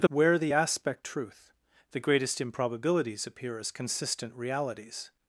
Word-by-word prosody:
The 185 - +8
wear 160 +3 +6
the 155 -3 +1
aspect 155 +2 +2
truth, - - -8 0.4
the - - -3
greatest 140 -3 +3
improbabilities 120 0 0
appear 125 -3 -8
as 105 - -3
consistent 120 -1 -3
realities. 120 -3 -5
130 Hz, 135 wpm, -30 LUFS, 120-150 Hz, 0.4 s, The